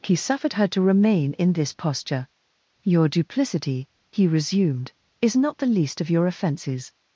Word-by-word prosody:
He 185 - +2
suffered 270 - -1
her 205 0 +2
to 190 +2 0
remain 195 -6 +4
in 175 +4 +2
this 155 -5 -2
posture. 140 -4 -4 0.6
'Your 170 -5 +4
duplicity,' 160 - -2 0.2
he 200 -3 +2
resumed, 155 -5 0 0.3
'is 235 -1 +2
not 295 +3 +1
the 275 - -1
least 175 - 0
of 175 - -5
your 170 0 +3
offences. 145 -8 -4
175 Hz, 160 wpm, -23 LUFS, 145-205 Hz, 0.6 s, remain